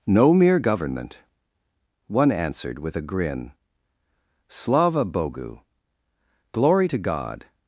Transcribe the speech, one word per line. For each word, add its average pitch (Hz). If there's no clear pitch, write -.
"No 117
mere 180
Government," 78
one 131
answered 76
with 78
a 82
grin, 76
"Slava 156
Bogu! 67
Glory 175
to 135
God!" 71